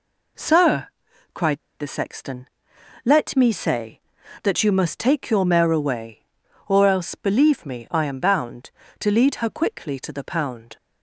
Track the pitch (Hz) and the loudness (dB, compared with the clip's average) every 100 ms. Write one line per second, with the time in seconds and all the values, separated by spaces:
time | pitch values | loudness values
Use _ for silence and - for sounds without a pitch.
0 | _ _ _ - - 330 339 139 - _ | _ _ _ -14 2 4 4 2 -6 _
1 | _ _ _ - 165 147 _ _ 147 - | _ _ _ -4 -2 -2 _ _ -10 -6
2 | - - - 127 127 _ _ _ - - | -8 -8 -10 -10 -12 _ _ _ -20 -6
3 | 226 302 - 262 240 208 175 120 110 - | 2 2 2 2 2 2 -2 -2 -6 -16
4 | _ _ - - 202 165 214 190 175 - | _ _ -20 -4 -2 0 0 2 0 0
5 | 240 294 - 208 180 170 165 160 143 120 | 0 0 0 0 4 2 2 0 0 -4
6 | 113 107 _ _ _ _ - 196 196 190 | -8 -18 _ _ _ _ 0 4 4 2
7 | 170 - 202 208 302 285 139 123 117 165 | -4 -6 -2 4 4 2 -4 -10 -4 -2
8 | 151 131 180 185 120 123 - _ - _ | -2 -2 0 0 -2 -10 -20 _ -20 _
9 | 208 208 269 - 226 - 330 - - 135 | 0 2 2 0 -8 -4 -4 -4 -10 -8
10 | - - - 165 143 117 113 - _ _ | -8 -10 -6 -4 -4 -8 -16 -20 _ _